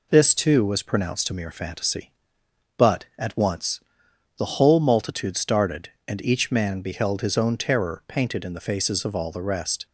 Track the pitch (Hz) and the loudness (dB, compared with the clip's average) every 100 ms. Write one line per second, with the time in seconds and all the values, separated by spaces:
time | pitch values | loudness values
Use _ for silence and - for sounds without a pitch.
0 | _ 156 147 - 156 143 101 101 - 120 | _ 6 6 2 4 4 4 -2 -2 -2
1 | 87 85 - 92 82 - 82 82 - 85 | -2 -4 -6 -6 -8 -8 -10 -6 -6 -6
2 | - _ _ _ _ _ _ - 117 87 | -10 _ _ _ _ _ _ 4 4 4
3 | - - 110 - 98 85 - - _ _ | -8 -10 -6 0 0 0 -8 -10 _ _
4 | _ _ _ - - - 143 165 147 113 | _ _ _ -6 -6 4 6 6 6 2
5 | - - 98 87 - 107 98 76 - _ | 0 -6 -6 -6 0 2 2 -2 -14 _
6 | - 101 127 127 - 120 101 95 95 90 | -10 -6 -2 -2 0 0 0 -4 -6 -2
7 | 104 98 104 113 113 113 - 127 87 82 | -2 0 -2 0 0 -2 0 0 -2 -6
8 | - 143 123 104 90 85 - 101 - 101 | -6 -4 -2 -4 -6 -8 -6 -4 -2 -4
9 | 110 98 82 90 95 92 82 - - | -4 -4 -4 -6 -4 -4 -4 -8 -8